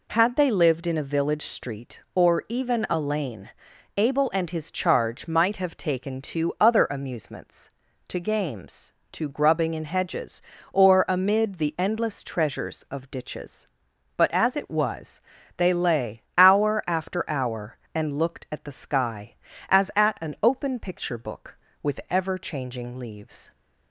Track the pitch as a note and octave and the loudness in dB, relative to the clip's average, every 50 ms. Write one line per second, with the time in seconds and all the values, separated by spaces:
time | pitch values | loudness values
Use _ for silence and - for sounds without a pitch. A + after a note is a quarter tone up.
0 | _ _ - A3 A3+ A#3+ B3 - D4 C#4 A3 F#3 E3+ E3 D#3+ E3 E3+ F3 D#3+ D#3 | _ _ 2 2 2 4 4 4 4 4 6 6 6 6 6 4 0 -2 -2 -2
1 | C#3+ C#3 C#3+ C#3+ C#3 D3 D3+ D3+ - - - - - B2+ A2 G#2 A#2 _ - - | -2 0 0 0 2 2 0 -2 -2 -4 -4 -4 -4 -6 -8 -8 -10 _ -14 -16
2 | _ _ _ F#3 F3 F3 E3+ E3 - _ A#3 B3 C4 A#3+ B3 A3+ G#3+ - - D#3+ | _ _ _ 4 4 4 4 2 -2 _ -4 -4 -2 0 0 -2 0 -2 -2 -2
3 | D3 C#3+ D3 D3+ D3 C3 A2+ G2+ G2 - - _ - - - - _ _ _ - | 0 -2 -2 -2 -2 -4 -6 -10 -14 -16 -18 _ -20 -20 -20 -20 _ _ _ 2
4 | G#3 B3+ B3 C4+ C#4 - - A3 F3+ D#3+ - E3 D3+ - - - - F3+ D3 B2 | 2 2 2 2 0 0 0 -2 -2 -2 -4 -4 -4 -4 -6 -2 2 4 4 4
5 | A#2 A2+ A#2+ - - - D#3+ E3 F3 G3 G#3 - F#3+ E3 - - - E3 C3+ B2 | 4 0 -4 -6 -8 -2 2 2 2 2 0 -4 -6 -6 -6 -4 -2 -2 -2 -2
6 | - C#3 C3 C3 C3+ - - E3 D#3+ E3+ - _ G3+ A#3 A3+ A3 D#3+ - D3 C3+ | -4 -8 -8 -6 -6 -4 -2 -2 -2 -2 2 _ 4 6 6 6 2 2 0 -4
7 | C#3 C3+ B2+ A2+ - - A2 F#2+ - _ - - - - _ _ _ _ _ _ | -4 -6 -6 -6 -8 -8 -10 -14 -12 _ -12 -12 -12 -14 _ _ _ _ _ _
8 | _ - - F3+ E3+ G#3+ G#3+ G#3+ G3 D3+ A#2 G2 D#2+ - - - - - _ _ | _ -6 -6 -4 -2 -2 -2 0 -2 -2 -4 -8 -8 -8 -8 -8 -8 -10 _ _
9 | _ _ - - D#3+ C#3+ C#3 - D3+ D3+ D#3+ D#3+ E3 D#3+ E3 D#3+ D#3 D3 E3+ F#3 | _ _ -6 -4 -4 -4 0 2 4 4 4 4 0 -2 -2 -4 -6 -2 -2 -2
10 | F#3 F3 - - C#2 - - - - - - - - - - G3 F#3+ F#3+ F#3 F#3 | -2 -2 -4 -6 -6 -4 -6 -8 -8 -12 -20 -20 -20 -4 4 6 6 8 8 6
11 | - - F#3 F#3 F#3 G3 G#3+ A3 A3+ G#3 F#3+ E3 D#3+ D3 - - F3+ G3+ A3 G#3+ | 4 2 0 0 0 2 2 2 0 -2 -2 -2 -2 -2 0 0 0 0 0 0
12 | A#3 A3 - - - - - F3+ D#3+ D3 - C#3 G#2 F#2 - - - _ C#3+ C3+ | -2 -2 -4 -6 -8 -4 0 0 0 0 0 -4 -6 -6 -6 -10 -10 _ -10 -10
13 | C3 _ - C3 - - - - - - - - - _ _ _ _ _ _ _ | -10 _ -8 -8 -8 -6 -10 -8 -6 -6 -6 -6 -6 _ _ _ _ _ _ _
14 | _ _ _ - E3+ - - F3+ G#3 B3+ - D4 - - D#3+ D#3 C#3+ A#2+ F#2 C2 | _ _ _ 0 0 2 2 2 0 2 0 -4 -8 -4 -2 -2 0 0 -2 -6
15 | - - - - _ - - - - _ _ - F3 F3+ F3+ F3 F3 F3 E3 C#3+ | -8 -10 -10 -10 _ -20 -20 -20 -20 _ _ 0 2 2 2 2 2 2 2 2
16 | B2 A2 A2 - _ _ _ - F#3 F#3+ G3 G3+ G#3+ G#3+ G#3+ G#3+ - - E3+ D#3+ | 0 -4 -6 -10 _ _ _ 6 8 8 8 6 2 0 0 -2 -2 -2 -4 -4
17 | - - - F3+ - - D3+ C#3 C3 A#2+ A2+ A2 G#2 A2+ - _ _ _ _ E3 | -4 -4 -4 -4 -2 -2 -2 -2 -2 -2 -2 -4 -8 -10 -14 _ _ _ _ -2
18 | D#3 D3+ C#3 C#3+ D#3+ E3+ _ - - _ - - _ C#3+ C3+ - - _ D3 C3+ | 0 0 0 0 0 0 _ -8 -8 _ -10 -8 _ -6 -6 -6 -4 _ 0 0
19 | B2+ A#2 A2+ G#2 G#2 - _ _ _ - - - - - F#3+ F#3+ G3 - - G3+ | 0 0 -4 -8 -12 -14 _ _ _ -20 -20 -20 -2 2 2 4 4 2 2 2
20 | G#3 G#3+ - - E3+ D3+ - _ - A#3 C4 _ - C4+ C4 A#3 - G3+ E3+ - | 2 2 2 -2 -6 -6 -2 _ 2 2 2 _ -4 -4 -4 -4 -6 -8 -6 -6
21 | - - C3 A2+ - A2+ F2+ - _ - - _ _ _ _ _ - D3 C3+ - | -6 -6 -6 -6 -6 -8 -10 -10 _ -20 -20 _ _ _ _ _ -4 -4 -4 -4
22 | - _ F3+ F#3+ F3+ F#3+ F#3 F#3 - - - C#3 B2+ B2 B2 B2+ A#2+ B2 B2 B2+ | -6 _ -2 0 0 0 -4 -4 -4 -6 -6 -4 -6 -4 -6 -6 -8 -6 -8 -8
23 | B2+ A2+ G#2+ G#2 G2+ - - - - - _ _ _ _ _ _ _ _ | -8 -8 -8 -10 -10 -8 -8 -8 -8 -8 _ _ _ _ _ _ _ _